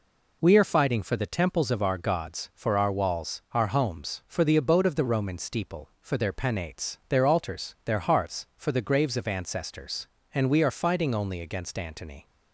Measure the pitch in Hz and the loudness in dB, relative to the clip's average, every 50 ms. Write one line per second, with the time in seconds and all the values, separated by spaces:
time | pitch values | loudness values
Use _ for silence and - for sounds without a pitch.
0 | _ _ _ _ _ _ _ _ 165 175 196 214 190 - - 160 143 135 120 110 | _ _ _ _ _ _ _ _ 6 8 8 8 6 6 4 2 4 4 2 0
1 | 95 - 123 95 104 - - - 175 180 - 175 143 - 123 98 101 95 95 92 | 0 -2 -2 -2 -2 -4 0 0 0 2 2 0 0 0 0 0 2 0 0 0
2 | 90 104 92 85 80 78 - - - - _ _ - 117 104 101 101 101 98 98 | 0 -2 -2 -2 -2 -8 -10 -12 -14 -14 _ _ -2 2 2 4 2 2 2 0
3 | 98 92 87 85 82 - - - _ _ - 120 113 95 104 143 131 101 82 80 | 0 0 0 -2 -4 -8 -10 -12 _ _ 0 0 0 2 2 0 0 0 -2 -8
4 | 73 - - - _ _ - - 165 147 156 156 135 117 160 180 190 185 147 160 | -10 -12 -12 -12 _ _ -2 0 2 4 4 2 4 4 2 4 4 2 0 0
5 | 135 117 117 110 101 98 90 85 - - - 117 101 _ - 78 73 _ _ _ | 0 2 0 0 0 -2 -6 -8 -10 -4 -4 -4 -4 _ -10 -14 -14 _ _ _
6 | _ - 151 107 107 101 - - - 131 113 98 87 78 - - - - - _ | _ -6 -2 0 0 -2 -2 -2 -2 -2 -2 -2 -4 -6 -8 -10 -10 -10 -10 _
7 | _ _ 143 131 131 139 156 170 - - 85 - - - - _ _ - 110 101 | _ _ 2 4 4 4 2 2 0 -4 -10 -8 -10 -14 -14 _ _ -2 -2 0
8 | - - 160 117 82 78 - - - _ _ _ - 156 123 127 104 - 139 139 | 2 2 2 2 2 -2 -10 -14 -14 _ _ _ -6 -2 -2 -2 0 2 2 2
9 | 156 143 117 127 98 110 98 92 87 - - 92 85 - - - - - - - | 2 0 -2 -4 -2 -2 -4 -4 -4 -6 -6 -6 -6 -8 -12 -14 -12 -10 -10 -10
10 | - _ _ _ _ _ - 143 135 127 139 160 160 135 - - - 170 180 170 | -10 _ _ _ _ _ -2 0 2 4 4 4 2 2 0 0 -2 0 0 0
11 | 165 139 117 104 104 98 92 85 85 80 - 92 87 - - 98 87 80 78 - | 0 0 0 -2 -2 -2 -4 -6 -6 -6 -6 -6 -6 -6 -8 -8 -8 -8 -10 -12
12 | 90 78 71 73 - _ _ _ _ _ | -12 -12 -14 -16 -20 _ _ _ _ _